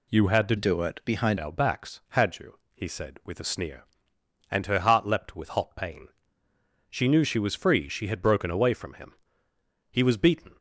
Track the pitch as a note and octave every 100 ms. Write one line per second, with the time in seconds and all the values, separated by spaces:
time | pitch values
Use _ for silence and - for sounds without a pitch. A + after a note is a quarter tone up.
0 | _ G#2+ G2 A2 G#2 G#2+ G2+ E2+ E2+ -
1 | - A2 A2+ G2 D2+ E2 C#3 - - -
2 | _ - G#2 - C#2+ _ _ _ F2+ -
3 | D2 C2+ - E2+ - - E2+ C2+ _ _
4 | _ _ _ _ _ G2+ G2 G2 G2 A2+
5 | G#2 F2+ - - D2+ - - - F2+ C#2+
6 | C2+ _ _ _ _ _ _ _ _ -
7 | B2+ D#3 D3 A2+ G2+ - F#3+ A#2+ C#2+ -
8 | G2+ G#2+ G#2+ G#2 F2 F2 B2 A2+ C#2 -
9 | - _ _ _ _ _ _ _ _ B2+
10 | B2+ A2+ E3+ D#3+ - _